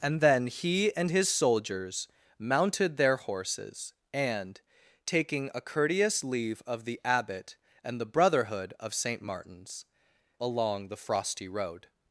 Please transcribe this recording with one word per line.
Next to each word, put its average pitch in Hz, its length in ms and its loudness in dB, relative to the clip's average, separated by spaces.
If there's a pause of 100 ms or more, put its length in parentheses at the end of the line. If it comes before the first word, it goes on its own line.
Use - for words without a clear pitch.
And 151 180 0
then 135 280 6
he 185 480 2
and 175 140 0
his 190 200 4
soldiers 104 760 2 (320)
mounted 156 580 0
their 135 200 4
horses, 101 760 -8 (200)
and, 110 460 -4 (460)
taking 147 480 0
a 127 80 -6
courteous 185 600 0
leave 117 420 -2
of 113 200 -6
the 117 180 -6
Abbot 117 540 -2 (260)
and 123 160 -6
the 117 60 -4
brotherhood 110 760 2
of 110 160 -8
Saint 117 260 -4
Martin's, 92 640 -10 (560)
along 113 480 0
the 101 80 -8
frosty 98 500 -2
road. 92 400 -6 (240)